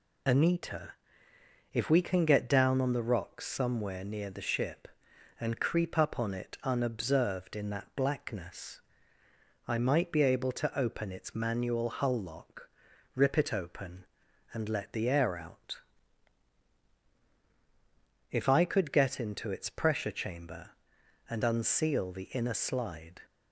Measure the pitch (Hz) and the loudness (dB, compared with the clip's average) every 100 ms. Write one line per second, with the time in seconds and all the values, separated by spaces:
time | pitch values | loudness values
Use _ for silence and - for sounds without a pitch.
0 | _ _ - 131 165 180 - 85 95 - | _ _ 2 6 6 2 -2 -8 -10 -18
1 | _ _ _ _ - _ _ 127 - 165 | _ _ _ _ -20 _ _ -2 4 4
2 | 180 180 156 139 123 135 131 131 127 120 | 4 2 6 4 6 4 6 4 2 0
3 | 113 117 - - - - 123 120 104 92 | 2 2 0 -12 -10 -2 0 0 -2 -4
4 | 101 107 101 98 - - 92 - - _ | -4 -4 -4 -6 -4 -2 -2 -6 -20 _
5 | _ - - - 113 117 - 170 170 - | _ -20 -20 -6 -4 -2 0 0 2 2
6 | 151 - 107 95 - - 135 123 120 113 | 0 0 -2 -4 -8 -6 -2 0 0 -2
7 | 120 135 113 95 - 104 104 101 - - | 0 2 2 -2 -6 -6 -4 -6 -6 -2
8 | 135 143 - 101 85 - - - _ _ | -2 -2 -6 -8 -10 -14 -16 -18 _ _
9 | _ _ _ _ _ _ - 117 123 151 | _ _ _ _ _ _ -4 0 4 2
10 | 175 151 139 127 131 - 147 - 120 - | 2 2 4 4 0 -2 -2 0 -2 -2
11 | 104 92 - 113 113 117 120 117 117 - | -6 -6 -8 -4 -2 0 0 0 -2 0
12 | 135 127 90 80 - - - _ _ - | 0 0 -4 -10 -16 -20 -20 _ _ -20
13 | _ 123 139 - - 107 85 - 92 92 | _ 2 2 4 0 -2 -4 -8 -10 -10
14 | - _ _ _ _ 113 107 107 - 113 | -18 _ _ _ _ -6 -2 -2 -4 -2
15 | 117 143 113 85 82 98 - - _ _ | 2 2 2 0 -10 -16 -16 -16 _ _
16 | _ _ _ _ _ _ _ _ _ _ | _ _ _ _ _ _ _ _ _ _
17 | _ _ _ _ _ _ _ _ _ _ | _ _ _ _ _ _ _ _ _ _
18 | _ _ _ 120 - 139 175 196 156 151 | _ _ _ -2 4 4 4 2 2 2
19 | 135 - 110 101 107 95 - - 160 147 | 2 0 -4 -4 -6 -6 -8 0 0 0
20 | 107 - - 85 85 85 87 _ _ _ | -4 -6 -8 -8 -12 -12 -14 _ _ _
21 | _ _ - 113 117 117 113 - 160 135 | _ _ -8 -2 0 0 0 0 0 0
22 | 92 90 95 123 120 110 - 131 110 80 | -2 -8 -6 -2 -2 -2 -2 -2 -4 -8
23 | 82 87 - _ _ | -14 -18 -20 _ _